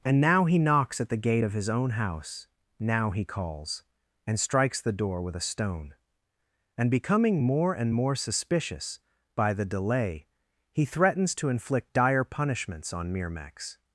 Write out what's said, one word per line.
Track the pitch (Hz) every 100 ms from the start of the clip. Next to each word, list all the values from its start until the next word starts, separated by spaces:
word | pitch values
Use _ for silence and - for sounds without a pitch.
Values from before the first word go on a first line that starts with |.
And | 131 139
now | 147 185
he | 170 175
knocks | 151 147 131 -
at | 117
the | 113
gate | 117 117
of | 110
his | 107 101
own | 113 127
house, | 113 104 80 - - - _ _ _
now | 110 113 110
he | 95
calls, | 98 - 85 78 78 - _ _ _ _
and | - 107
strikes | - 135 135 -
the | 117
door | 98 104 90
with | 90
a | 85
stone; | - - 104 85 73 - _ _ _ _ _ _ _ -
and | 120
becoming | 127 - 208 226 180
more | 123 143 175
and | 180 117
more | 113 131
suspicious | 135 - - - 170 - 82 - - _ _ _
by | - 107
the | 101
delay, | 98 98 98 127 104 78 _ _ _ _ _
he | -
threatens | 147 151 185 175 185 -
to | 147
inflict | 120 - 131 -
dire | 131 127 135
punishments | 127 - 147 120 - 80 -
on | 87 85
Myrmex. | 92 87 82 71 - - - _